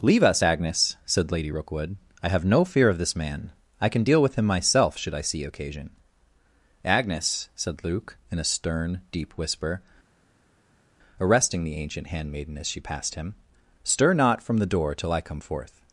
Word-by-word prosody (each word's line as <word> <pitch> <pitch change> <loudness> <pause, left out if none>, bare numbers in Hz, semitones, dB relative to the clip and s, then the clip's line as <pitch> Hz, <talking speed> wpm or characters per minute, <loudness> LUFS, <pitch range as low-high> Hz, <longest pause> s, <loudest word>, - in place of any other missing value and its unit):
"Leave - - +6
us, - - +6
Agnes," 80 0 +3
said 80 - +1
Lady 80 -3 -3
Rookwood. 80 +4 -7 0.3
"I 85 - 0
have 95 -2 0
no 115 - +6
fear 135 - +5
of 90 - 0
this 85 -1 -1
man. 75 -3 -7 0.3
I 105 - +3
can 115 -2 +1
deal 150 +4 +6
with 135 - +2
him 110 - +1
myself, 95 -3 +4
should - - -6
I - - -4
see - - -3
occasion." 75 0 -10 1.0
"Agnes," - - +1
said - - -6
Luke, - - -5
in 85 - -4
a 80 - -4
stern, 85 +2 -1
deep 80 -4 -7
whisper, 85 +4 -4 1.4
arresting 85 -2 +4
the 75 -2 -6
ancient 75 -1 -8
handmaiden 75 -2 -8
as 70 - -9
she - - -4
passed - - -5
him, 85 +6 -9 0.5
"stir 185 - +5
not 125 -8 +4
from 115 - -1
the 105 -2 +2
door 80 -6 -1
till 85 - -4
I 85 - +1
come 75 -2 -11
forth. - - -10
85 Hz, 180 wpm, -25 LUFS, 75-100 Hz, 1.4 s, Leave